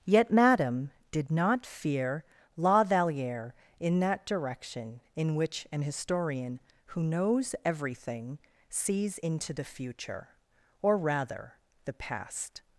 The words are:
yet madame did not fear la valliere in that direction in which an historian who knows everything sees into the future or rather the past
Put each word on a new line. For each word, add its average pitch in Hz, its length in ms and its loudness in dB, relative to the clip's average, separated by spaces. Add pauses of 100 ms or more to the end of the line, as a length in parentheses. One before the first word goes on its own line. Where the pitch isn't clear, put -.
yet 214 260 6
madame 160 600 4 (200)
did 151 200 -2
not 185 340 2
fear 139 580 -2 (340)
la 190 260 6
valliere 139 680 0 (260)
in 170 200 2
that 185 260 0
direction 123 760 -6 (140)
in 160 200 0
which 160 360 -2
an 147 120 -2
historian 143 760 -4 (280)
who 170 160 -4
knows 196 600 0
everything 131 760 -4 (300)
sees 202 480 -2
into 160 360 -4
the 139 100 -6
future - 680 -10 (520)
or 208 160 4
rather 139 560 -2 (320)
the 131 80 -4
past - 680 -8 (160)